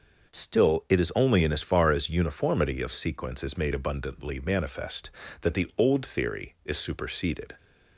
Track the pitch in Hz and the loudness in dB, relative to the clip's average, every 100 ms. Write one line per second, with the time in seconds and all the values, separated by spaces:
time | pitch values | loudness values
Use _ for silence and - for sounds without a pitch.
0 | _ _ _ - - - 90 80 _ 92 | _ _ _ -4 2 4 6 4 _ 2
1 | 85 - 131 101 78 76 - 90 82 73 | 4 4 4 4 4 0 2 4 4 2
2 | - 82 85 - 151 139 71 64 62 - | 0 0 -2 -2 -2 0 0 -2 -4 -2
3 | 85 - 64 65 67 - 76 67 71 71 | -4 -6 -8 -6 -6 -2 -2 -2 -4 -6
4 | 65 - 71 69 67 95 69 - - - | -8 -8 -8 -6 -2 -2 -2 -8 -8 -8
5 | - - - - 85 85 - - 123 139 | -10 -16 -16 -4 -2 0 -2 2 2 2
6 | 131 - 60 52 50 _ - - - - | -2 -4 -4 -6 -12 _ -2 -2 -2 -6
7 | 67 - 87 - - - _ _ _ | -8 -4 -4 -4 -10 -18 _ _ _